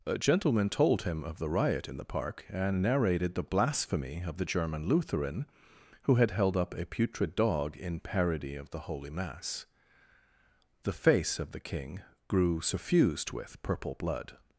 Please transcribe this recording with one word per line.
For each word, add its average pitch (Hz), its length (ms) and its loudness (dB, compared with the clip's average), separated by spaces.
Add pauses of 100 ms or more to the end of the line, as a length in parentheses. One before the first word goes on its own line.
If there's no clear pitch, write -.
A 85 120 0
gentleman 127 520 4
told 147 340 2
him 80 200 -2
of 78 140 -6
the 78 120 -2
riot 90 380 0
in 67 100 -8
the - 80 -8
park, - 440 -6
and 95 320 0
narrated 92 540 2
the 87 80 -2
blasphemy 87 800 0
of 85 140 -4
the 92 80 -2
German 80 420 -2
Lutheran, 90 600 0 (580)
who 131 120 6
had 117 160 4
held 95 240 2
up 90 180 0
a 87 120 -4
putrid 104 500 -2
dog 80 400 2
in 85 240 -6
parody 80 560 0
of 69 140 -10
the 78 100 -8
Holy 71 300 -8
Mass. 80 560 -8 (1160)
The 95 100 -2
face 113 440 2
of 76 140 -6
the - 80 -10
King 76 400 -8 (300)
grew 87 320 4
suffused 98 720 0
with - 280 -10
purple - 340 -4
blood. 73 420 -6 (200)